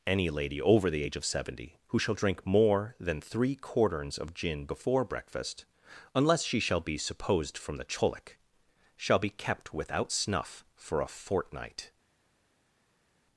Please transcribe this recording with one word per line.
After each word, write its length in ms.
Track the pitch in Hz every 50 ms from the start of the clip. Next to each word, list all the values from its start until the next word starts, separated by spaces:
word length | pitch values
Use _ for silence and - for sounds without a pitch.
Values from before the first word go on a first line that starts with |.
| _
Any 240 | 92 95 98 90 82
lady 280 | 73 73 71 71 71 71
over 300 | 67 98 110 110 92 90
the 140 | 76 76
age 160 | 71 73 -
of 80 | 71 -
seventy, 500 | - - - - - 65 - 60 - - _ _
who 120 | _ - 113
shall 160 | - - 104
drink 320 | - - 98 90 - -
more 480 | 95 95 104 113 107 101 98 104 113 - _
than 180 | - 85 80 -
three 380 | - - - 113 123 131 139
quarterns 600 | - - - - 127 110 98 87 76 73 71 -
of 160 | - 73 78 85
gin 320 | - - 85 78 73 71
before 380 | 73 82 - - 127 127 131 123
breakfast, 640 | - 69 62 - - - 64 64 - - - - _ _ _ _ - - - - - _
unless 280 | 131 139 156 165 156
she 180 | - - - 113
shall 200 | - - 95 85
be 180 | - 80 76 71
supposed 580 | - - - _ - - 104 85 76 71 -
from 220 | - - - 76 65
the 60 | 62
cholic, 540 | - - - 113 92 - - _ - - _ _ _ _ _ _ _ _ _ _ _ _
shall 240 | - - - 113 95
be 120 | 101 101
kept 420 | - - - - 104 - - -
without 400 | - 78 - - 73 90 107 -
snuff 540 | - - - - 101 78 - - - - - _ _
for 240 | _ - - 85 76
a 80 | 67 -
fortnight. 840 | - - - - 101 90 - - 76 65 60 58 - - - - _ _ _ _ _ _ _ _ _ _ _ _ _ _ _ _ _ _ _ _ _ _ _ _ _ _ _ _ _